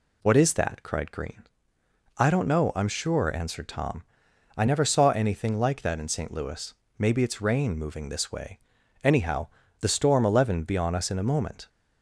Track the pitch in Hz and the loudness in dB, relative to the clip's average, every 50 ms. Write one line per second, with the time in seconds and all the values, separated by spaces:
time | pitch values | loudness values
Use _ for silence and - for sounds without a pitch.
0 | _ _ _ _ _ 104 113 135 160 165 - - - - - - _ - - 78 | _ _ _ _ _ 4 6 6 6 4 2 0 -2 -2 -4 -12 _ -6 -4 -4
1 | 73 73 - - 78 - - - - _ _ _ _ _ _ _ _ _ _ _ | -4 -6 -8 -10 -10 -10 -10 -16 -20 _ _ _ _ _ _ _ _ _ _ _
2 | _ _ _ - 123 147 180 185 - 170 147 175 151 101 - 92 101 104 - - | _ _ _ 0 2 2 4 2 2 2 2 2 2 0 0 0 -2 -2 -2 -4
3 | - 165 165 156 101 80 - 82 85 80 - - 76 - - - 73 67 - 85 | -2 -2 0 0 0 0 -2 -2 -6 -6 -6 -10 -12 -10 -8 -8 -8 -6 -8 -10
4 | - _ _ _ _ _ _ _ _ _ _ - 110 120 147 147 147 - - - | -14 _ _ _ _ _ _ _ _ _ _ 0 2 2 2 2 2 2 4 4
5 | 143 139 - 110 107 107 101 - - 110 110 107 117 131 139 - - 87 82 78 | 4 4 4 4 0 0 0 -2 -2 -2 0 0 0 -2 -2 -2 -4 -4 -4 -4
6 | 76 76 - - 80 - - 80 71 67 76 - - - - _ _ _ _ - | -6 -6 -6 -6 -6 -6 -6 -6 -6 -6 -8 -10 -12 -14 -16 _ _ _ _ -2
7 | 104 110 117 131 127 117 - - 101 107 117 135 147 117 85 78 78 76 - 78 | 0 0 2 2 0 0 -2 -2 0 0 0 0 0 -2 -2 -4 -6 -6 -8 -8
8 | 76 69 69 - - - - 67 67 - - _ _ _ _ _ _ _ _ _ | -8 -8 -6 -6 -6 -6 -6 -10 -10 -12 -14 _ _ _ _ _ _ _ _ _
9 | - 135 151 135 87 85 73 67 78 - _ _ _ _ _ _ - 104 - - | 2 2 4 4 2 0 -2 -4 -4 -8 _ _ _ _ _ _ -2 -2 0 2
10 | - 143 143 127 117 104 101 120 135 120 92 82 80 - 98 92 85 85 87 87 | 4 4 4 4 4 4 4 4 2 2 0 -2 -2 -2 -2 0 0 0 0 -2
11 | 87 - 98 92 95 120 143 156 101 82 - - - _ _ _ _ _ _ _ | -2 -2 -4 -2 -2 0 0 -2 -2 -4 -8 -14 -20 _ _ _ _ _ _ _